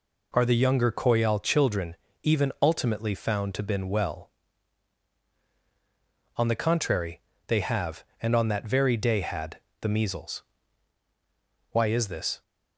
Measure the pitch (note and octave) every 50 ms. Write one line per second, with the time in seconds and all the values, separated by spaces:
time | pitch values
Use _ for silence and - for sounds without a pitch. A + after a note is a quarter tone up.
0 | _ _ _ _ _ _ - B2+ B2 A#2+ B2 A#2 B2 B2+ C3+ B2+ A#2+ A#2+ - -
1 | - B2+ A#2 A2+ A2+ A2 G#2+ G#2 - - - D3+ C#3+ B2+ G#2 G2+ F2 E2+ F2 _
2 | _ _ _ _ - D3+ D#3 C#3 C#3+ C#3 - _ - D3+ E3 - - A#2+ A2 -
3 | A2 G#2+ G2+ - - - G#2+ G2+ G2+ G2+ F#2+ - G#2 G2 G2+ G2 F#2+ F#2+ G2 G#2+
4 | G2+ E2 D2+ - - _ _ _ _ _ _ _ _ _ _ _ _ _ _ _
5 | _ _ _ _ _ _ _ _ _ _ _ _ _ _ _ _ _ _ _ _
6 | _ _ _ _ _ _ _ - A#2+ A#2 A#2 - - E3 E3+ E3 - - G#2+ F#2
7 | E2+ E2+ E2+ - _ _ _ _ _ - A#2 G#2+ F#2+ - B2 G#2 F2+ E2 E2 -
8 | - _ _ _ - A#2 A#2+ A#2 A2+ A2 G#2 G2+ - G#2 B2 C3+ C#3 C3 A#2+ A2
9 | G2+ A#2+ A2+ G#2 F2 - - D#2+ D#2+ D#2+ - - _ _ _ _ - G#2+ G#2 A2
10 | A2 F#2+ - D#2 D2 - - - _ _ _ _ _ _ _ _ _ _ _ _
11 | _ _ _ _ _ _ _ _ _ _ _ _ _ _ - A#2 A#2 A2 A2 A#2+
12 | A2+ G2 F2+ D#2 - - - - _ _ _ _ _ _ _